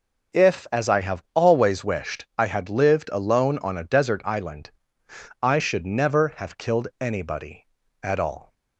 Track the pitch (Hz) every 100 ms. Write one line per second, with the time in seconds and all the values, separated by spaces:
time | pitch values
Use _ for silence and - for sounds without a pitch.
0 | _ _ _ 165 185 180 - 120 110 101
1 | 95 92 _ 160 175 156 104 95 101 82
2 | - - - - 110 101 92 107 147 156
3 | - 101 98 120 131 143 95 92 85 135
4 | 127 101 98 107 87 76 - _ _ _
5 | _ - - - 123 151 - 98 90 110
6 | 143 147 151 - 95 - - 113 120 _
7 | 123 104 80 76 76 - _ _ _ _
8 | 101 98 80 - - _ _